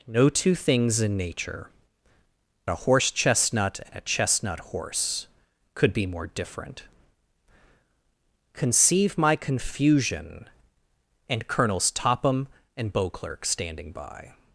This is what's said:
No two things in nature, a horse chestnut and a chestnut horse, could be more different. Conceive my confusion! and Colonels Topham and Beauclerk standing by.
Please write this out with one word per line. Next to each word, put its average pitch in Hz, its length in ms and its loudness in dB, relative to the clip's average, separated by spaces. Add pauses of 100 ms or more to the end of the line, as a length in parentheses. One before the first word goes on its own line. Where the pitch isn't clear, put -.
No 120 220 6
two 185 260 2
things 120 460 2
in 104 140 2
nature, - 540 -6 (1000)
a 90 60 0
horse - 360 2
chestnut - 680 0
and - 180 -18
a - 40 -12
chestnut - 580 -2
horse, - 680 -6 (480)
could 101 180 2
be 104 120 0
more 85 220 -8
different. - 560 -10 (1700)
Conceive 175 640 2
my 156 180 4
confusion! 127 1120 0 (840)
and 117 180 -4
Colonels 104 440 0
Topham 131 580 0 (260)
and 113 160 -4
Beauclerk 87 540 -4
standing 80 480 -6
by. - 400 -14 (220)